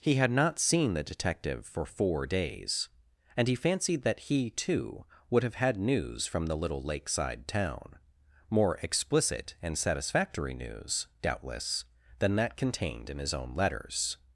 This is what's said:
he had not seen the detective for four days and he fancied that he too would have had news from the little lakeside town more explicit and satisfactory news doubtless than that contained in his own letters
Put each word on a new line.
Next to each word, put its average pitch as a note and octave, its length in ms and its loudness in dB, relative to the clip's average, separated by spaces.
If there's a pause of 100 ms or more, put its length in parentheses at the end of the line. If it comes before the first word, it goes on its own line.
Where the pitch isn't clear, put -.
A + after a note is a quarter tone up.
he D3+ 140 4
had C3 160 4
not C#3+ 260 4
seen D3 380 4
the D2+ 80 0
detective D2 600 -2
for - 220 -6
four D#2+ 400 0
days F#2 640 -2 (480)
and A#2+ 100 4
he B2+ 60 4
fancied E3+ 480 0
that - 200 0
he C3+ 280 0
too - 560 -2 (240)
would A#2+ 140 6
have A#2+ 120 -4
had B2+ 220 2
news F#2+ 480 0
from E2 220 0
the D#2+ 100 0
little D2+ 240 -2
lakeside C#2 680 -4
town F#2 520 -4 (500)
more G#2+ 320 4
explicit - 800 0
and D#2+ 160 -2
satisfactory D#2+ 800 0
news A#1+ 500 -6 (160)
doubtless - 640 -4 (320)
than G2+ 180 2
that A2 220 0
contained C#2+ 540 -4
in C#2+ 80 -6
his C#2+ 120 -2
own B1+ 220 -4
letters - 640 -2 (180)